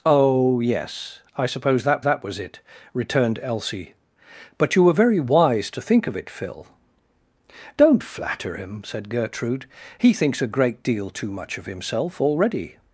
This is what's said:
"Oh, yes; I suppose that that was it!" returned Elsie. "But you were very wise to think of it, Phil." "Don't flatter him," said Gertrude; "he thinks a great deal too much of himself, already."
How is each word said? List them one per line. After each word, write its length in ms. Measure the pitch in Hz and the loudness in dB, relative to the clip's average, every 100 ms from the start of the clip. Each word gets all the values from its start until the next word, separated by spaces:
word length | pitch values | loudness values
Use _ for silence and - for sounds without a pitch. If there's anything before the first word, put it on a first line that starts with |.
"Oh, 540 | - 147 135 131 127 123 | 4 4 4 4 2 2
yes; 580 | 120 98 73 - - - _ - | 0 -2 -4 -12 -16 -18 _ -6
I 80 | |
suppose 380 | 127 131 139 127 | -4 -2 0 2
that 220 | 143 143 | 2 0
that 220 | 143 143 | 0 -2
was 160 | 101 92 | -4 -10
it!" 200 | 90 - _ - - | -12 -14 _ -20 -10
returned 460 | 127 117 139 120 113 | -8 -2 0 2 -2
Elsie. 520 | 131 113 - 98 82 _ _ _ _ - - _ | -4 -6 -6 -10 -14 _ _ _ _ -20 -20 _
"But 180 | 151 190 | 0 4
you 80 | |
were 100 | 180 | 4
very 260 | 165 233 202 | 6 4 2
wise 500 | 127 139 156 113 - | 4 4 4 2 -4
to 100 | - | -10
think 260 | - 233 - | 2 2 2
of 80 | 95 | -8
it, 140 | - | -12
Phil." 380 | - 95 - - _ _ _ _ _ _ _ _ - - - | -12 -10 -12 -18 _ _ _ _ _ _ _ _ -20 -18 4
"Don't 260 | 311 262 | 6 6
flatter 540 | - - 78 - 98 82 | 0 -10 -8 -8 -8 -8
him," 260 | 95 104 | -10 -12
said 260 | - 110 101 | -10 -10 -4
Gertrude; 560 | 117 110 - 117 131 - - - - | -4 -4 -4 -4 -4 -8 -20 -20 2
"he 140 | 247 | 2
thinks 300 | - 151 - | 4 0 0
a 60 | 123 | -2
great 360 | 123 127 113 | 2 0 0
deal 260 | - 110 98 | -4 -2 -4
too 220 | - 107 | -8 -8
much 260 | 98 - - | -8 -10 -12
of 80 | 95 | -10
himself, 540 | 92 - 113 170 - | -10 -6 -4 -4 -2
already." 560 | 143 151 220 117 85 _ _ | -2 2 0 -2 -8 _ _